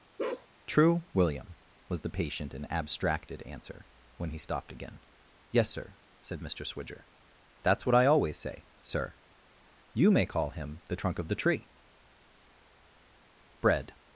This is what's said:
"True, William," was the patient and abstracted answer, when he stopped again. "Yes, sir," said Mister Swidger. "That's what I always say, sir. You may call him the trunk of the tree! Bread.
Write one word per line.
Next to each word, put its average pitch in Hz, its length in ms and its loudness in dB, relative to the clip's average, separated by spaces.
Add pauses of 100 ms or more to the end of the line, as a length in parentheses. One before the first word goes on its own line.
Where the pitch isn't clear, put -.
(680)
"True, 165 460 4
William," 78 420 2 (340)
was 87 120 -2
the - 80 -4
patient 76 440 -4
and 71 180 -8
abstracted 78 720 -2
answer, - 440 -14 (300)
when 82 140 -4
he 76 80 -6
stopped - 340 -4
again. - 280 -12 (520)
"Yes, 113 180 4
sir," - 280 -6 (240)
said 80 200 -8
Mister 73 240 -6
Swidger. - 400 -10 (560)
"That's - 240 2
what 123 100 4
I 123 120 6
always 123 320 4
say, - 280 -10 (140)
sir. 62 360 -4 (760)
You 175 180 4
may 120 140 4
call 80 240 0
him 76 380 -8
the 92 80 -2
trunk 92 240 -2
of 82 80 -4
the 101 80 0
tree! 156 340 0 (1900)
Bread. 73 320 2 (220)